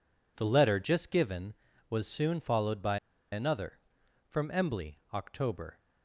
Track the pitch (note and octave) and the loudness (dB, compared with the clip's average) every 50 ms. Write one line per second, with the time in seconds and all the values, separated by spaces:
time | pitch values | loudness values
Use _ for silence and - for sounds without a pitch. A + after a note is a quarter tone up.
0 | _ _ _ _ _ _ _ - A2 G#2+ A#2 C#3+ C#3+ A2 G2+ G2 F#2+ - E3 E3+ | _ _ _ _ _ _ _ -4 0 4 6 6 6 6 4 0 2 0 0 0
1 | - - - F3+ D3+ G2 F#2 F2 F#2 G#2 - _ _ _ _ _ _ _ A2+ A2 | 0 0 2 0 2 2 -2 -6 -6 -8 -12 _ _ _ _ _ _ _ -2 -2
2 | G#2 - - - D3 D#3 E3+ D#3+ - - B2 A2 G#2+ G#2+ A2 G2+ F#2 G#2 G2+ G2+ | 0 0 0 0 0 0 0 -2 -2 0 0 2 2 0 -2 -2 -2 -2 -2 -2
3 | _ _ _ _ _ _ G#2 G#2 A#2+ D3+ D3+ G#2 F2+ E2 - _ _ _ _ _ | _ _ _ _ _ _ -6 -4 -2 -2 -2 -2 -4 -10 -10 _ _ _ _ _
4 | _ _ _ _ _ _ - D#3 D3 D#3 - F#3 F#3 D#3+ B2 F#2+ D#2 D2+ D2+ _ | _ _ _ _ _ _ -4 -4 -4 -2 -2 0 0 0 -2 -4 -6 -8 -12 _
5 | _ _ - G2+ - - - - C#3 B2 F#2+ D#2+ E2 D#2+ - _ _ _ _ _ | _ _ -8 -8 -8 -8 -6 -2 -2 -2 -2 -4 -10 -12 -14 _ _ _ _ _